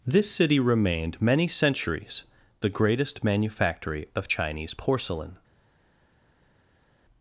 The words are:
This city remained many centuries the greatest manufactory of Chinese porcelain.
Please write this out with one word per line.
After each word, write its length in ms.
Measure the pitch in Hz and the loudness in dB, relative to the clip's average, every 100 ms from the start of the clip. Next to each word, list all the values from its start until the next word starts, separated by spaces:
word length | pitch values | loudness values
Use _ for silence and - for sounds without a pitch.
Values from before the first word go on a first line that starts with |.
This 260 | 127 175 208 | 2 2 2
city 280 | - 165 143 | 2 4 4
remained 600 | 123 113 98 82 82 - | 4 4 2 2 -4 0
many 260 | 110 143 170 | 2 2 0
centuries 760 | - 147 135 - 78 - - - _ _ _ | 2 0 0 -4 -6 -6 -10 -10 _ _ _
the 80 | 104 | -4
greatest 540 | - 107 120 143 - | 2 2 2 -2 -2
manufactory 840 | 107 101 107 - 90 80 - 76 76 | 0 2 0 0 -2 0 -6 -6 -6
of 160 | - - | -8 -4
Chinese 460 | - 78 78 80 | -4 -4 -6 -8
porcelain. 640 | - - 127 - 82 82 87 _ _ _ _ _ _ _ _ _ _ _ _ _ _ _ _ _ _ | -6 -2 -2 -2 -8 -8 -16 _ _ _ _ _ _ _ _ _ _ _ _ _ _ _ _ _ _